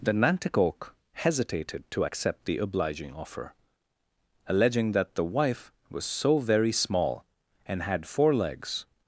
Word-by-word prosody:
The 110 - +2
Nanticoke 120 - +1 0.2
hesitated 125 - -2
to - - 0
accept - - -3
the - - -2
obliging 80 -8 -3
offer, - - -11 0.9
alleging 115 +2 +3
that 95 -1 0
the 85 - +1
wife 130 - -1 0.2
was - - -6
so 150 +2 +3
very 110 -3 +3
small, 90 - 0 0.4
and 90 -2 -4
had 90 -3 -3
four 150 +2 +4
legs. 110 -10 -2
105 Hz, 130 wpm, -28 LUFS, 90-125 Hz, 0.9 s, four